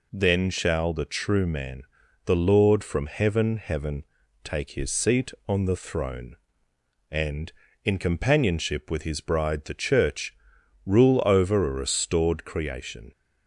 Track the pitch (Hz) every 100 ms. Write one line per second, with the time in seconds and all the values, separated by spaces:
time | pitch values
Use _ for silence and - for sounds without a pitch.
0 | _ 98 95 87 92 - 87 82 85 78
1 | 73 - - 101 90 73 65 65 - _
2 | _ _ - 87 87 101 104 107 - 73
3 | 76 - 107 110 113 110 - 76 73 71
4 | - _ _ _ - 76 69 - 71 -
5 | 107 123 - - - 98 92 90 - 82
6 | 67 64 60 60 _ _ _ _ _ _
7 | _ 76 78 73 82 - _ _ - 98
8 | 92 85 120 151 113 82 - 73 - 78
9 | - 76 - 80 78 76 - 73 - 131
10 | 78 - - _ _ _ _ _ - 104
11 | 131 131 - 98 92 104 78 67 67 -
12 | - 85 82 80 - 85 76 64 - 60
13 | 55 _ _ _